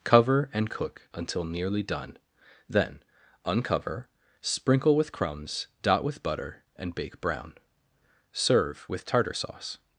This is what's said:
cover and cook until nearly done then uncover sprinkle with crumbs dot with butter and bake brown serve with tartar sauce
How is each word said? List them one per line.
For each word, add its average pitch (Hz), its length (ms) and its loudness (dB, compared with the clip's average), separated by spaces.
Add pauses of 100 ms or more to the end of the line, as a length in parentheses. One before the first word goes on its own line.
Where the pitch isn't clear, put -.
cover 131 500 6
and 107 160 -2
cook - 440 -8
until 85 300 -6
nearly 90 400 -2
done 73 340 -8 (520)
then 73 320 2 (440)
uncover 92 640 -2 (340)
sprinkle 135 540 4
with 151 160 0
crumbs 76 560 -6 (140)
dot 95 220 4
with 143 180 -4
butter - 420 -4 (140)
and 90 160 -6
bake 73 260 -8
brown 80 340 -4 (760)
serve 80 560 2
with - 180 -6
tartar 117 280 2
sauce - 440 -10 (220)